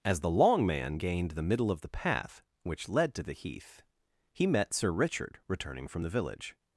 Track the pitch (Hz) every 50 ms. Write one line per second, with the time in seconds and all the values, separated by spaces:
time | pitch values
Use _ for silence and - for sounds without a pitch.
0 | _ 101 92 78 73 85 82 85 170 226 247 185 113 90 78 69 64 67 76 80
1 | 92 90 87 87 87 85 76 80 78 87 113 123 120 104 92 80 - - - -
2 | - 180 131 57 - - - - _ _ _ _ _ - - - - - 95 143
3 | 170 151 - - 76 - 71 - - - 58 50 - - - - _ _ _ _
4 | _ _ _ _ _ _ _ - 175 190 156 104 101 _ - - - 95 82 90
5 | 147 165 - - - - - - _ - 95 - - 76 65 64 67 - - 85
6 | 85 82 92 120 90 64 50 - - - - _ _ _ _